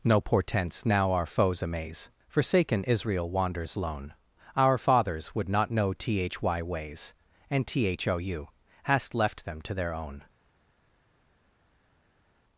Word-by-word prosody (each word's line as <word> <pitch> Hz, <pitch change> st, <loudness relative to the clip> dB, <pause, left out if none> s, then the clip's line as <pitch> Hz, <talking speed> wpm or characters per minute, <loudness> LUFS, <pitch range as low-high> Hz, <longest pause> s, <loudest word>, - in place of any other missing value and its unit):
No 110 Hz, -3 st, +6 dB
portents 90 Hz, -3 st, 0 dB
now 100 Hz, -4 st, +3 dB
our 90 Hz, -3 st, +1 dB
foes 90 Hz, -1 st, +2 dB
amaze, 80 Hz, -1 st, -4 dB, 0.2 s
Forsaken 150 Hz, -, +3 dB
Israel 105 Hz, -7 st, 0 dB
wanders 90 Hz, -1 st, -2 dB
lone; 75 Hz, -6 st, -6 dB, 0.4 s
Our 130 Hz, -1 st, +5 dB
fathers 105 Hz, -, +2 dB
would -, -, -3 dB
not 105 Hz, +2 st, +2 dB
know 105 Hz, -4 st, +1 dB
T 105 Hz, +1 st, -1 dB
H 90 Hz, -1 st, -3 dB
Y 85 Hz, -2 st, 0 dB
ways, 80 Hz, -3 st, -4 dB, 0.4 s
And 135 Hz, -2 st, +1 dB
THOU 90 Hz, -, -1 dB, 0.4 s
hast 135 Hz, -6 st, +2 dB
left 110 Hz, -3 st, 0 dB
them 80 Hz, -2 st, -9 dB
to 105 Hz, -, -6 dB
their 90 Hz, -3 st, -3 dB
own. 75 Hz, -3 st, -9 dB
95 Hz, 130 wpm, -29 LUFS, 85-110 Hz, 0.4 s, No